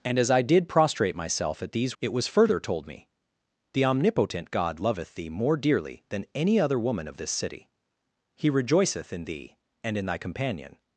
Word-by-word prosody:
And 125 0 -1
as 125 +1 +4
I 130 0 +6
did 170 +7 +4
prostrate 160 -3 +3
myself - - -3
at - - -8
these 120 +2 -2
it - - -3
was 125 -1 0
further 215 +1 +5
told - - -5
me:" - - -16 0.7
The 135 - +3
Omnipotent 130 - +1
God 80 -2 -2
loveth 100 -6 -3
thee 85 -2 -8
more 120 - 0
dearly 145 0 0
than 100 -1 -6
any 195 +10 +3
other 140 -9 +2
woman 110 -10 -2
of 70 - -15
this - - -4
city. - - -5 0.7
He 155 - 0
rejoiceth 150 +7 +2
in 85 -3 -8
thee - - -11 0.3
and 110 -2 -2
in 100 - -3
thy 90 -2 -2
companion. 90 - -6
125 Hz, 190 wpm, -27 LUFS, 95-150 Hz, 0.7 s, I